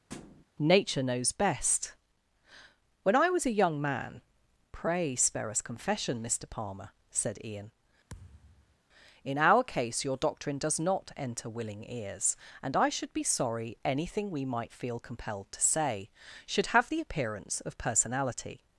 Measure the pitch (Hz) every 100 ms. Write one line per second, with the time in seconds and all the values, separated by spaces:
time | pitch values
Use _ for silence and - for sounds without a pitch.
0 | _ - - - _ - 151 190 - 147
1 | 131 123 127 - 196 139 - - - -
2 | _ _ _ _ _ - - _ _ _
3 | 185 254 349 359 262 208 180 147 143 127
4 | - - _ _ _ _ _ - 165 175
5 | 160 127 - 127 113 107 - 117 - 208
6 | - 123 113 - - - 104 98 98 _
7 | _ - 123 104 117 101 104 _ _ _
8 | _ - - - - - _ _ _ -
9 | - - - 139 160 220 254 - 120 -
10 | 143 131 156 - - 139 156 151 165 190
11 | - - 131 117 123 113 110 104 - 120
12 | 98 90 - - - - 135 156 269 -
13 | 302 320 294 - 131 117 117 - - 135
14 | 170 - 208 156 135 120 113 - 127 117
15 | - 117 - 101 98 - - 160 147 104
16 | - _ - - - - - 233 247 320
17 | 311 165 113 104 - - - - 135 113
18 | 117 127 135 - 95 92 _